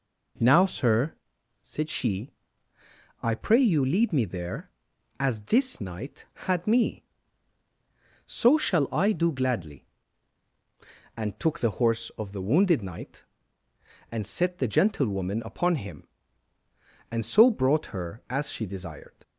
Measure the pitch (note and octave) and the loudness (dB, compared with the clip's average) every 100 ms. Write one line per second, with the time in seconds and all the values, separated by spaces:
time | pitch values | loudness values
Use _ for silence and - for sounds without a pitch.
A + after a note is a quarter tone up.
0 | _ _ _ - A#2 D3+ F#3+ - A#2+ A2 | _ _ _ 0 4 4 4 0 2 2
1 | D3+ _ _ _ _ _ - - - - | 0 _ _ _ _ _ -12 -6 -4 -2
2 | A2+ F#2+ B2+ _ _ _ _ _ _ - | -2 -2 -6 _ _ _ _ _ _ -20
3 | _ _ - C3+ - A#3+ B3 D#3 C3 F3+ | _ _ -4 -4 2 2 4 2 2 0
4 | A3+ D3+ G2+ F2+ F2 A#2+ - _ _ _ | 2 0 0 -4 -4 -6 -10 _ _ _
5 | _ _ C#3 A2 G#2 A#3 - - F#2+ F2 | _ _ -2 -2 0 0 2 -4 -6 -6
6 | B2+ - - - - F3+ - B3 E3+ - | -8 -12 -20 -10 -2 -2 2 2 0 -4
7 | _ _ _ _ _ _ _ _ _ _ | _ _ _ _ _ _ _ _ _ _
8 | _ _ - - A#3 D4+ - E3+ C#3+ C3+ | _ _ -8 2 4 4 2 0 0 0
9 | G3+ E3 E3+ B2+ C3 A2+ D#2 C#2+ _ _ | 0 0 -2 0 0 -2 -6 -14 _ _
10 | _ _ _ _ _ _ _ _ - - | _ _ _ _ _ _ _ _ -20 -20
11 | _ - G#2+ - D#3+ - A2+ - A#2 A2+ | _ -4 -4 0 -2 0 -2 2 0 0
12 | - - G2+ G2 F#2+ D3 F#3+ C#3+ F#2+ F2 | -6 -6 -6 -4 0 2 2 0 -2 -8
13 | C3+ - _ _ _ _ _ _ _ - | -12 -16 _ _ _ _ _ _ _ -20
14 | _ A#2 G2+ - F3+ - A#2 D3 G#3 - | _ -4 -2 0 -2 0 0 2 2 0
15 | A#2+ G2 F2+ G#2+ A#2 - F3 D#3 G2 D#2 | -2 0 -2 -4 -6 -2 0 0 -4 -10
16 | - _ _ _ _ _ _ _ _ _ | -16 _ _ _ _ _ _ _ _ _
17 | _ A#2 - - B3 G#3 C3 D3+ - G2 | _ -4 2 6 6 6 2 2 -2 -6
18 | E2+ A2 _ C3 D3 - F#2+ F#2+ F2 D2 | -6 -8 _ -4 -4 -4 -4 -4 -6 -10
19 | - _ _ | -16 _ _